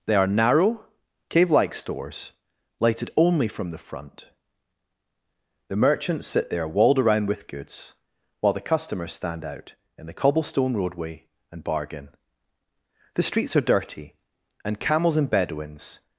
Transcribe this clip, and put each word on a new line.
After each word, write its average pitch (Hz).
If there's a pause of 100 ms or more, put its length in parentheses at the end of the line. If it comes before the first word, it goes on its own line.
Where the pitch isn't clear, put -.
They 107
are 95
narrow, 131 (440)
cave 175
like 110
stores - (460)
lighted 113
only 170
from 92
the 82
front. - (1400)
The 98
merchants 143
sit -
there 85
walled 110
around 107
with 101
goods, - (460)
while 101
the -
customers 95
stand 82
out 73 (240)
in 78
the 82
cobblestone 139
roadway 85 (260)
and 82
bargain. 76 (1040)
The 170
streets -
are 151
dirty 95 (480)
and 104
camels 160
and 143
Bedouins 76 (180)